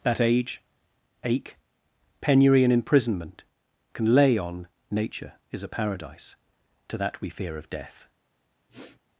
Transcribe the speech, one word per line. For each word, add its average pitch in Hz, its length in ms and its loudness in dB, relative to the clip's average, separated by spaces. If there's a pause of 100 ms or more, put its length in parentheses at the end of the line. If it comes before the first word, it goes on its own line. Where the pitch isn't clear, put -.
That 120 160 -2
age, 120 440 0 (600)
ache, 120 340 -4 (640)
penury 135 420 6
and 123 80 4
imprisonment 113 720 0 (500)
Can 113 220 2
lay 135 220 4
on 87 300 -8 (220)
Nature, - 440 -6 (180)
is 95 120 -10
a 101 40 -10
Paradise 90 680 -8 (540)
To 113 80 -8
that 98 240 -6
we - 80 -8
fear 82 300 -8
of 76 100 -14
Death." - 380 -14 (1160)